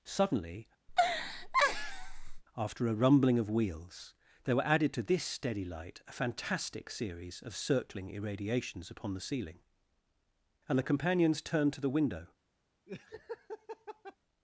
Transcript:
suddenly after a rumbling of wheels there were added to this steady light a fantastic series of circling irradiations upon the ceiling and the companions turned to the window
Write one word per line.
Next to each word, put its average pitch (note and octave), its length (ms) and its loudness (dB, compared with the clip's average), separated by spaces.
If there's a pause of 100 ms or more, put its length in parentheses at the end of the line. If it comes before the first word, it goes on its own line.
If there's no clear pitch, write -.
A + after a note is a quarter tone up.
suddenly G#2+ 640 0 (1900)
after A#2 320 -2
a A2+ 80 2
rumbling B2+ 440 8
of G#2+ 100 0
wheels F#2 680 -2 (300)
there B2 100 2
were B2+ 120 2
added D3+ 260 4
to A#2 100 -4
this F3 220 0
steady G#2 400 -4
light E2+ 420 -10
a - 60 -16
fantastic - 800 -4
series F2+ 500 -8
of - 160 -10
circling G#2 540 -2
irradiations G2+ 800 -4
upon G2+ 240 -6
the F#2 80 -6
ceiling F#2+ 380 -6 (1080)
and C3 100 2
the C3 60 2
companions D#3 560 2
turned D3 340 2
to C3 80 -10
the C#3 80 0
window A#2 380 0 (2250)